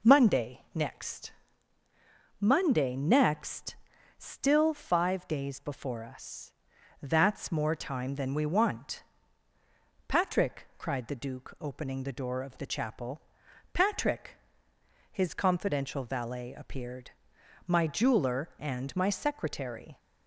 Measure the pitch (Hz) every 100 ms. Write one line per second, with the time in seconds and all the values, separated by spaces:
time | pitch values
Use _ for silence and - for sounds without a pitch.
0 | 220 285 226 131 117 127 - 156 151 -
1 | - - - - _ _ _ _ _ _
2 | _ _ _ _ 202 302 381 180 131 127
3 | 147 269 185 151 - - - - - _
4 | - _ - - 277 302 311 302 - 170
5 | 180 190 - 143 139 135 - 139 135 117
6 | 113 - - - - _ _ _ - -
7 | 139 156 190 - - 160 151 160 - 131
8 | 127 139 131 143 151 180 226 135 - -
9 | _ _ _ _ _ _ _ _ _ _
10 | - 311 381 - 143 - - - - 135
11 | 117 127 139 127 - - 151 - 135 135
12 | 131 127 127 127 135 - 135 - 113 -
13 | 123 151 _ _ - - _ - 403 403
14 | 180 117 - - _ _ _ _ _ _
15 | _ - 180 - 190 180 - 143 139 143
16 | 120 127 117 123 123 135 - 131 123 127
17 | - _ _ _ - - - 175 165 -
18 | 254 240 131 127 160 - 147 123 135 185
19 | 190 - 294 285 147 - 127 113 - 139
20 | _ _